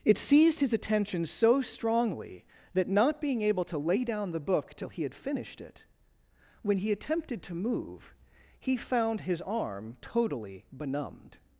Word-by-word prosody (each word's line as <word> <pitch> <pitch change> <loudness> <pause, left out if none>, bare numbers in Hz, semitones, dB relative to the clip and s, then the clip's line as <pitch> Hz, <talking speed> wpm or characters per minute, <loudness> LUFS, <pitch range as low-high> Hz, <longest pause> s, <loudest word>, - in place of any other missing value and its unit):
It 210 - +6
seized 310 +2 +6
his 275 -4 +2
attention 210 -5 0
so 235 - +4
strongly, 225 - -2 0.3
that, 185 -1 +2
not 230 +10 +3
being 275 -7 -1
able 210 -4 +2
to 165 - -5
lay 175 - +1
down 210 -6 -3
the 165 - -3
book 155 -2 -1
till - - -8
he 165 - -5
had 140 - -5
finished 280 +1 -6
it, - - -16 0.8
when 205 -3 +2
he 210 +3 -1
attempted 300 +3 -2
to 175 - -8
move, 225 +8 -4 0.5
he 260 -1 0
found 225 -3 0
his 180 -2 -2
arm 115 - -5
totally 120 - -3
benumbed. 145 0 -7
210 Hz, 160 wpm, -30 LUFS, 170-240 Hz, 0.8 s, It